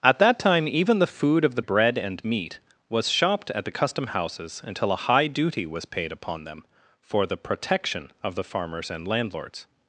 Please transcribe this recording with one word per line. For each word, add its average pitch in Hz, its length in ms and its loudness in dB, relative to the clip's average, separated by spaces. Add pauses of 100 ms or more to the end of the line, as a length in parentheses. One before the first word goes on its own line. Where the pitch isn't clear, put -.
At 131 140 8
that 233 220 6
time 170 280 2
even 185 300 2
the 180 160 2
food 151 320 2
of 131 80 2
the 123 80 -2
bread 113 380 4
and 95 280 -6
meat, 110 360 -4 (280)
was 113 200 -2
shopped 196 440 0
at 104 140 -4
the - 60 -6
custom 135 360 -2
houses 82 560 -6
until 101 280 -2
a 92 40 2
high 135 300 4
duty 147 400 -2
was 80 200 -8
paid 82 260 -6
upon 80 320 -8
them, 78 180 -14 (400)
for 101 240 2
the 90 120 -4
"protection" - 760 -4 (100)
of 92 140 -6
the 92 80 -4
farmers 82 480 -6
and 82 160 -8
landlords. 101 580 -4 (220)